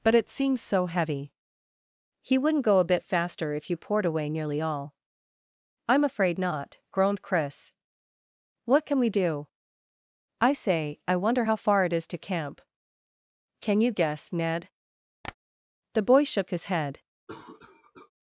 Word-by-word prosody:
"But 225 +1 +5
it 230 -2 +4
seems 270 -3 +1
so 185 -2 +1
heavy." 155 -5 -3 0.9
"He 260 - +2
wouldn't 300 0 +1
go 205 -3 +6
a 180 0 +2
bit 180 - +3
faster 170 -3 -2
if 150 +3 -7
you 175 - -1
poured 210 +4 -1
away 160 -3 -1
nearly 155 -1 -3
all." 150 -2 -4 0.9
"I'm 265 +5 +5
afraid 195 -10 +1
not," 175 -6 -4
groaned 195 0 +1
Chris. 155 -7 -2 0.9
"What 285 +5 +4
can 285 -2 0
we 240 -2 +3
do? 170 -8 -1 0.9
I 245 +4 +5
say, 160 - -1
I 180 0 +2
wonder 230 +6 +1
how 220 -1 +1
far 205 -2 +3
it 175 - 0
is 165 -1 -1
to 175 - -6
camp. 165 -6 -6 1.0
Can 210 0 +1
you 240 +2 +3
guess, 155 -8 -1
Ned?" 165 -1 -2 1.2
The 220 - +1
boy 260 +7 +7
shook 195 -10 0
his 175 -3 -2
head. 155 -8 -3
180 Hz, 145 wpm, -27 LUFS, 160-220 Hz, 1.2 s, boy